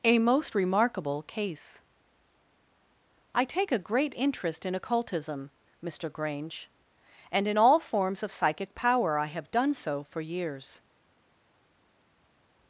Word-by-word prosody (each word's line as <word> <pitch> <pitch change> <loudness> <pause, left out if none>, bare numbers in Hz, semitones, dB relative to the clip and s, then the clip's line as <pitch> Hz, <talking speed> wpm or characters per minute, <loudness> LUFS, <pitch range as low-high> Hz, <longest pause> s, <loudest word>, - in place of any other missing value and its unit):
A 235 0 +7
most 240 +4 +3
remarkable 185 -6 +2
case. 185 -2 -7 1.5
I 245 - +4
take 375 +8 -1
a 250 - +4
great 250 +9 0
interest 235 - -2
in 185 - -2
occultism, 165 - -3 0.3
Mister 165 -1 -6
Grange, 155 +1 -6 0.6
and 200 +2 +2
in 210 - 0
all 260 +9 +8
forms 195 -4 -1
of 210 - -4
psychic 190 +4 -1
power 240 -11 +3
I 150 - +1
have 155 0 -9
done 255 +5 +3
so 145 - -5
for 160 +3 -7
years. 160 -4 -6
190 Hz, 125 wpm, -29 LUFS, 155-235 Hz, 1.5 s, all